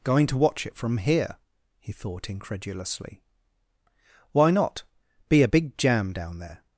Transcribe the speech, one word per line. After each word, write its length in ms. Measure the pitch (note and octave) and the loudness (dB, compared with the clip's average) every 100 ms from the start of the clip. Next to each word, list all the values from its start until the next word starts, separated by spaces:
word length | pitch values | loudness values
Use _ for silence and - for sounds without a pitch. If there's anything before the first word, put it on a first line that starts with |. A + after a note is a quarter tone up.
"Going 240 | - C3+ D3 | 2 2 2
to 100 | C3 | 2
watch 280 | D3+ - | 2 0
it 100 | - | -12
from 220 | - A#2 A#2 | -8 -4 -2
here?" 400 | F#2 D#3+ A2+ - _ _ _ _ | 0 0 -2 -10 _ _ _ _
he 120 | - | -14
thought 380 | - G#2 F2+ - | -10 -10 -10 -10
incredulously. 920 | G2 - G2 G2 F#2 F#2 - - F#2+ _ _ _ _ _ _ _ _ _ _ _ | -12 -10 -10 -8 -10 -10 -10 -12 -18 _ _ _ _ _ _ _ _ _ _ _
"Why 200 | C#3+ D#3 | 4 4
not? 320 | F#3+ D#3+ - - _ _ _ _ | 4 0 -6 -20 _ _ _ _
Be 140 | D3+ | 4
a 40 | |
big 320 | B2 D#3+ D#3 - | 6 4 0 0
jam 360 | C3+ A#2 F#2+ | 2 2 0
down 260 | F2+ E2+ E2+ | -6 -10 -12
there." 240 | E2+ D#2+ _ | -14 -18 _